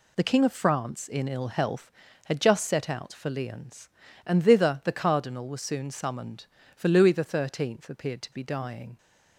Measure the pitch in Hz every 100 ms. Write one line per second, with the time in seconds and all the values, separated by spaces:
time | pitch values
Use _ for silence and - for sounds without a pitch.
0 | _ - 170 262 262 - 175 143 113 147
1 | - 139 135 131 123 135 120 120 - _
2 | - _ - 151 226 202 - 160 - 127
3 | - - 151 135 120 113 131 - - _
4 | - - - 175 170 226 165 139 - -
5 | 180 147 135 127 123 139 - 143 139 -
6 | 135 127 117 113 - _ _ _ 180 175
7 | 190 170 151 160 135 - 135 131 - 143
8 | 143 123 - - 127 139 123 117 120 120
9 | _ _ _